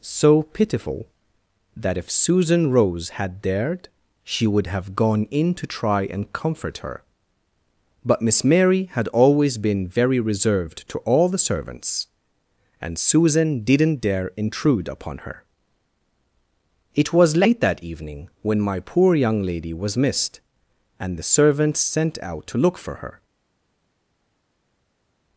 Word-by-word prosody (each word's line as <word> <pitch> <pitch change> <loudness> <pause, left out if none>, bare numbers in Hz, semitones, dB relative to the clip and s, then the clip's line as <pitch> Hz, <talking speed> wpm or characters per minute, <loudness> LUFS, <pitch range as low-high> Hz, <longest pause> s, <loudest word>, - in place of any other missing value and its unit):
so 150 +1 +4
pitiful, 205 +8 -4 0.7
that - - -3
if - - -8
Susan 170 -3 +3
Rose 90 -8 +1
had 100 -1 -8
dared 110 - -3 0.4
she - - -2
would 105 -3 0
have 95 +1 -7
gone 110 -1 +1
in 155 +5 0
to - - -9
try 100 -3 -2
and 100 +3 -8
comfort 160 0 -6
her; - - -11 1.0
but - - 0
Miss 110 -1 +3
Mary 185 +6 +4
had 115 -4 -2
always 140 0 +4
been 100 -3 -2
very 125 +7 +1
reserved 100 -6 -2
to - - -7
all 160 +10 +3
the 195 - -3
servants, 60 - -3 0.7
and 85 +1 -9
Susan 155 - +3
didn't 145 +3 +2
dare 95 -3 -2
intrude 110 - -1
upon - - -11
her. - - -14 1.5
It 150 +1 0
was 170 -2 +5
late 205 +7 +3
that - - 0
evening 80 -1 -13
when 105 0 -1
my 100 -2 -2
poor 180 - +3
young 110 -8 +1
lady 85 -2 -6
was 100 +7 -5
missed, 135 0 0 0.6
and 90 -2 -7
the 80 - -11
servants 150 0 +4
sent 160 0 0
out 80 -4 -10
to - - -7
look - - +2
for - - -11
her." - - -15
115 Hz, 135 wpm, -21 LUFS, 95-155 Hz, 1.5 s, was